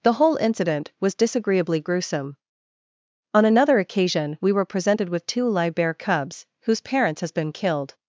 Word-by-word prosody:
The 235 Hz, -, +5 dB
whole 310 Hz, +5 st, +4 dB
incident 185 Hz, -9 st, -1 dB
was 195 Hz, 0 st, 0 dB
disagreeably 195 Hz, -6 st, +1 dB
gruesome. 155 Hz, -4 st, -4 dB, 1.0 s
On 215 Hz, 0 st, +7 dB
another 255 Hz, +5 st, +6 dB
occasion 175 Hz, -6 st, -1 dB
we 195 Hz, +2 st, +2 dB
were 200 Hz, -1 st, +2 dB
presented 205 Hz, +1 st, -1 dB
with 170 Hz, -1 st, -4 dB
two 245 Hz, 0 st, -1 dB
live 170 Hz, -5 st, 0 dB
bear 165 Hz, -1 st, 0 dB
cubs, 165 Hz, -3 st, -3 dB, 0.2 s
whose 225 Hz, -1 st, 0 dB
parents 240 Hz, -, -1 dB
has 170 Hz, -2 st, -5 dB
been 160 Hz, -3 st, -3 dB
killed. 150 Hz, -6 st, -3 dB
185 Hz, 160 wpm, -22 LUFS, 165-220 Hz, 1.0 s, On